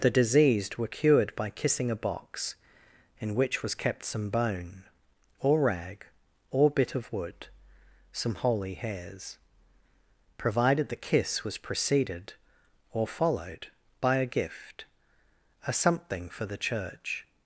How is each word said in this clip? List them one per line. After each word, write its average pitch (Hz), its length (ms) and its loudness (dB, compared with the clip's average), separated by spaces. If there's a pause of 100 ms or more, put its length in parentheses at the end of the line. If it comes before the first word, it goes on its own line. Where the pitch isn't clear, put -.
The 131 80 6
diseased 120 680 4
were 117 100 -2
cured 135 480 4
by 107 160 -4
kissing 127 400 -2
a 113 40 -2
box - 600 -6 (640)
in 107 160 -4
which 127 260 0
was - 140 -4
kept - 280 -4
some 107 280 -4
bone, 95 540 -2 (520)
or 147 240 4
rag, 92 460 -2 (420)
or 143 220 4
bit 139 240 0
of 123 180 -4
wood, 95 360 -6 (600)
some - 220 -2
holy 98 400 0
hairs, 95 640 -10 (1040)
provided 123 500 2
the 120 60 -4
kiss - 480 0
was 104 160 -8
preceded 101 760 -2 (560)
or 113 160 -2
followed 92 600 -2 (340)
by 131 140 4
a 131 100 2
gift - 600 -6 (840)
a 127 60 -2
something 92 560 0
for - 180 -8
the 98 100 -8
church. - 680 -8 (180)